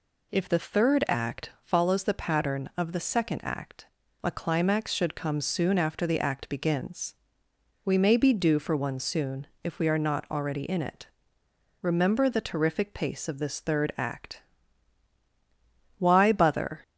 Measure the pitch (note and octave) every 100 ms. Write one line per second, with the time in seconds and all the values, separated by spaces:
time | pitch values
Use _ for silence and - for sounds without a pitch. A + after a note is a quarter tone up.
0 | _ _ _ G3 - E3+ - G#3 B3 C#4+
1 | - A#2+ A#2 - - - _ E3+ F3 F#3+
2 | - - - D#3 C#3+ C#3 C3+ - E3 F3
3 | - A#3 A3+ - - - - - - _
4 | _ _ F3+ - - E3 F3+ G#3 A3 -
5 | E3+ - D#3+ D3 - - F3 F#3+ D#3 -
6 | E3 E3 C#3+ C3+ - C#3 D#3 C#3+ B2 -
7 | - _ _ _ _ _ _ _ - F#3+
8 | G3 A#3 C4+ G#3+ E3+ D3+ - D3+ C#3 C3
9 | - E3 C#3 C3+ C#3 _ E3+ - D#3+ D#3
10 | D3+ D3 - D3 C#3+ C#3+ - F#3 C#3 -
11 | - _ _ _ _ _ _ _ F3+ E3+
12 | F3+ A3 C4+ A3 - D#3+ D#3+ - G3+ -
13 | C#3+ B2+ - C#3 D3 - - D3+ D3 -
14 | A#2+ - - - _ _ _ _ _ _
15 | _ _ _ _ _ _ _ _ _ _
16 | F3+ F3+ G#3 G#3 D#3+ C#3+ - D#3 -